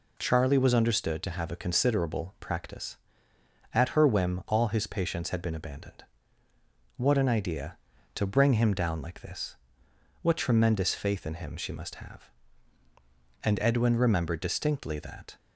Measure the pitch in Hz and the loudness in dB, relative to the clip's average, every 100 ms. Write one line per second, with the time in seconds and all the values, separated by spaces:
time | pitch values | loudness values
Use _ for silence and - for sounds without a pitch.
0 | _ _ - 123 131 139 127 120 113 113 | _ _ 0 2 4 4 4 4 2 0
1 | 85 78 - 85 82 87 90 - 127 107 | -2 -4 -4 -4 -6 -4 -2 0 0 0
2 | 82 78 85 _ - 85 - - - - | -2 -4 -6 _ -6 -6 -6 -14 -14 -16
3 | _ _ _ _ _ _ _ 113 127 - | _ _ _ _ _ _ _ 0 2 4
4 | 151 104 90 90 - 110 117 110 - - | 4 4 2 -2 -2 0 0 -2 -2 -4
5 | 90 87 85 - 87 80 78 69 78 - | -2 -4 -4 -4 -4 -6 -8 -12 -14 -18
6 | - _ _ _ _ _ _ _ _ - | -20 _ _ _ _ _ _ _ _ -2
7 | 127 139 135 113 95 76 73 - _ _ | 2 4 4 2 0 -4 -6 -12 _ _
8 | _ - 98 135 143 113 110 95 85 82 | _ -4 0 4 4 6 2 2 -2 -2
9 | 78 - 87 92 - - _ _ _ _ | -6 -10 -12 -12 -12 -14 _ _ _ _
10 | _ _ 165 165 - 113 113 104 90 - | _ _ -2 0 2 4 4 2 0 -2
11 | 101 101 - 80 80 78 - 82 80 - | -2 -2 -4 -6 -8 -8 -8 -8 -10 -12
12 | - - - _ - - _ _ _ _ | -14 -16 -20 _ -20 -20 _ _ _ _
13 | _ _ _ _ 110 104 117 117 120 117 | _ _ _ _ 0 2 2 2 2 4
14 | 123 95 85 82 85 - 151 147 82 76 | 4 2 0 -2 -4 -2 -2 -2 -4 -6
15 | - - - - _ | -6 -14 -16 -20 _